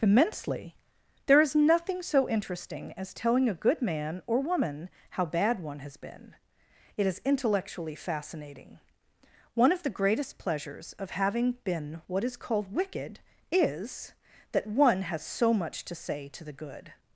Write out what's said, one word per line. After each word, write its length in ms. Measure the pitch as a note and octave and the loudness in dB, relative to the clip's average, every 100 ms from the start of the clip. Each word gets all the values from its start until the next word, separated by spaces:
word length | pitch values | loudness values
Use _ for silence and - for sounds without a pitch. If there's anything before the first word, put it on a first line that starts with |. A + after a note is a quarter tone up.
"Immensely. 720 | G3+ G#3 G4 - - C3 E3+ - _ _ _ _ - | 8 6 6 0 -4 -6 -6 -18 _ _ _ _ 6
There 120 | C#4+ | 6
is 140 | D4+ | 8
nothing 460 | D4+ D4+ E4+ E4+ F#4 | 4 4 4 2 -6
so 260 | - C#4+ C4+ | 2 2 2
interesting 640 | G#3+ - F3 - D3 D#3 - | -2 -2 -8 -6 -10 -8 -8
as 160 | F#3+ | -10
telling 340 | - A#3 B3+ B3+ | -2 0 2 2
a 140 | F3 | 2
good 220 | A3 E4 | 2 2
man 400 | G#3 D#3 D3+ F3+ | 0 -2 -4 -6
or 140 | - A#3+ | -2 -2
woman 500 | C#4 F4+ E3+ C#3+ F3 _ _ | 0 0 -2 -4 -10 _ _
how 140 | - | -4
bad 340 | E3+ E3+ G#3 G#3+ | -2 0 0 0
one 200 | D#3 C#3+ | -6 -8
has 160 | C#3 | -12
been. 400 | - - - - - _ _ _ _ _ - | -12 -14 -14 -18 -20 _ _ _ _ _ -2
It 80 | |
is 160 | G3 F3+ | 0 0
intellectually 680 | C4+ C#4 A3+ G3+ - - D#3+ | 0 2 2 0 -2 -8 -8
fascinating. 840 | C#3+ - D#3 - D#3+ D3 C#3 - - _ _ _ _ _ _ _ | -6 -4 -4 -6 -12 -12 -14 -18 -20 _ _ _ _ _ _ _
One 180 | A#3 B3+ | 4 4
of 120 | F4 | 4
the 80 | C#4 | -2
greatest 480 | G3 G3 A3+ C#4 - | 0 2 2 -2 -6
pleasures 540 | - D3+ D3+ - - | -4 -2 -4 -12 -14
of 180 | - F#3+ | -10 -8
having 400 | F3 G3 A3+ B3 B3 | 0 0 2 0 0
been 380 | - E3+ D3 D#3+ - | -4 -4 -4 -10 -4
what 160 | F#3 | -2
is 120 | A#3+ | -2
called 380 | - - G#3+ F#3 | -6 -2 -2 0
wicked 460 | A3 F#4+ - D3 F#3+ _ _ _ | -4 -2 -4 -8 -12 _ _ _
is, 640 | F#4 C4 D3 A3 - - _ _ - _ | 2 2 0 -8 -10 -16 _ _ -20 _
that 140 | G3+ G#3+ | -2 0
one 360 | A3 C#4 F#3+ | 4 4 4
has 200 | E3 D#3 | -2 -4
so 300 | - - A#3 | -6 0 2
much 320 | A3 E3 - | 4 0 -6
to 80 | - | -10
say 340 | E3+ - D3 C#3 | -10 -6 -6 -6
to 140 | - | -12
the 100 | D3+ | -12
good. 400 | C#3 D3+ A2+ E3+ - _ | -10 -10 -12 -16 -20 _